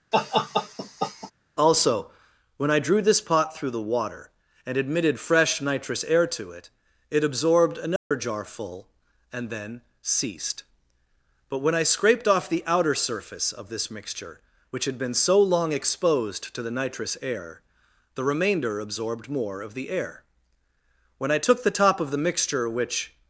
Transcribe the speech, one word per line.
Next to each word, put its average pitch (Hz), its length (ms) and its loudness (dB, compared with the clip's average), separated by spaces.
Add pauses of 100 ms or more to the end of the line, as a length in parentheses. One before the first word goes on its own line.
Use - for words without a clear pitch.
(1600)
Also 147 520 4 (460)
when 147 140 0
I 151 100 4
drew 170 220 2
this 202 180 4
pot 156 340 2
through 139 160 -4
the 117 120 -4
water, 107 500 -4 (340)
and 127 100 -4
admitted 143 440 2
fresh 160 420 2
nitrous 139 440 -2
air 165 220 4
to 101 240 -8
it, 87 200 -18 (400)
it 147 120 2
absorbed 156 540 4
another 165 400 -4
jar 110 300 -6
full, 92 420 -12 (420)
and 120 200 -8
then 113 320 -10 (180)
ceased. - 600 -4 (880)
But 135 80 -4
when 151 160 2
I 165 80 0
scraped 226 440 4
off 196 220 2
the 170 180 -2
outer 165 280 2
surface - 580 -4
of 98 160 -14
this 110 220 -6
mixture, 98 500 -12 (300)
which 127 160 -4
had 131 100 -4
been 123 160 -4
so 185 280 4
long 170 320 2
exposed 135 800 -2
to 127 80 -8
the 113 80 -6
nitrous 127 500 -6
air, 92 400 -8 (540)
the 131 100 -6
remainder 143 560 0
absorbed 110 480 -6
more 110 320 -4
of 104 140 -12
the 131 160 -10
air. 147 340 -6 (960)
When 135 120 -2
I 151 80 4
took 233 240 4
the 202 80 4
top 196 300 4
of 147 100 -2
the 143 80 0
mixture 143 500 0
which 117 480 -4 (140)